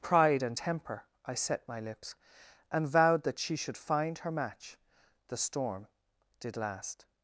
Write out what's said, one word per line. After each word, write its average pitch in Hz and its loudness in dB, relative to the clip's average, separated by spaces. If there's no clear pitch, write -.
Pride 156 6
and 120 -2
temper! 160 -4
I 127 -6
set - -4
my 113 -8
lips, 110 -10
and 160 0
vowed 165 6
that - -2
she - -4
should - -6
find 160 -2
her 170 -6
match. 143 -8
The 120 -6
storm 110 -4
did 120 -6
last. 104 -6